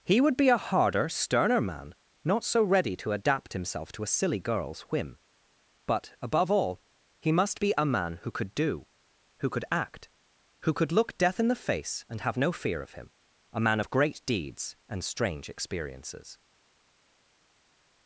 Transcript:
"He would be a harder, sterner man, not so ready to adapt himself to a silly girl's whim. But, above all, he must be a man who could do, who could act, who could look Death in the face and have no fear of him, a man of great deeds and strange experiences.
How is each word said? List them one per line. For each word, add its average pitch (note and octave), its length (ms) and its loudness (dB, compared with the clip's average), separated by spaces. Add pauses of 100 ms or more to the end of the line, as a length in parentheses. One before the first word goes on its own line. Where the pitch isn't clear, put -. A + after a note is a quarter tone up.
"He G#3+ 180 6
would C#4 160 4
be C#4 120 6
a B3 80 6
harder, B2 520 2
sterner F3+ 520 2
man, D2+ 320 -6 (300)
not F#3+ 200 0
so A#3 200 2
ready F3 340 2
to - 140 -4
adapt C3+ 420 0
himself F2 400 -4
to G#2+ 100 -6
a G#2+ 100 -2
silly D3+ 260 0
girl's F2 440 -2
whim. D#2+ 340 -4 (680)
But, - 360 -2
above D#3 300 0
all, A#2 300 0 (380)
he D#3 120 0
must F#3 300 2
be G3+ 180 0
a D3+ 80 2
man F2+ 380 0
who A#2+ 80 -4
could - 240 -6
do, C3 320 -2 (520)
who C3 100 -2
could A#2+ 220 -4
act, - 380 -6 (540)
who D#3+ 100 0
could D#3+ 200 0
look A3+ 240 0
Death F3+ 220 2
in A3+ 80 2
the A#3+ 80 2
face - 540 -6
and A2+ 120 -8
have A#2 160 -2
no D3 160 2
fear F2 280 -4
of - 120 -12
him, B1 180 -16 (420)
a A2+ 80 -2
man A2 200 4
of G#2 120 -2
great C#3+ 360 0
deeds D#2 500 -4 (120)
and F#2+ 160 -6
strange E2 440 -4
experiences. - 920 -10 (1700)